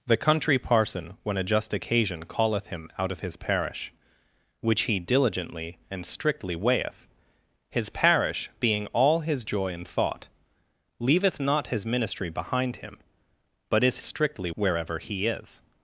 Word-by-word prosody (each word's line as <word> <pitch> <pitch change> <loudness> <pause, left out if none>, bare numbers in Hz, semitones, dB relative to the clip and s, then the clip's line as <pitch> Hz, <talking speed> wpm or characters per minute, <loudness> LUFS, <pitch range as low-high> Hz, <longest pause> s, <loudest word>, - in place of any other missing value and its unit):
The 115 -2 +5
Country 155 +1 +4
Parson, 105 -7 0
when 105 -2 -3
a 95 - +1
just 110 +2 +1
occasion 100 -4 0
calleth 105 +3 0
him 80 -3 -9
out - - -1
of - - -6
his - - -6
parish - - -2 0.7
(which 115 0 +2
he 105 -5 +1
diligently 90 -6 0
and 90 -2 -4
strictly 95 - -1
weigheth, 120 +9 0 0.6
his - - -2
parish - - +3
being 105 -3 +2
all 145 +7 +5
his 150 -7 -2
joy 100 -2 -1
and 85 +1 -9
thought), - - -2 0.7
leaveth 170 +9 +3
not 140 +1 +1
his 110 -4 -2
ministry 115 -7 -1
behind 125 +9 -2
him; - - -13 0.7
but 110 +2 +4
is 125 0 +4
strictly 145 - -1
wherever 85 -5 -1
he 100 0 -3
is. 115 - -4
110 Hz, 150 wpm, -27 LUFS, 90-125 Hz, 0.7 s, The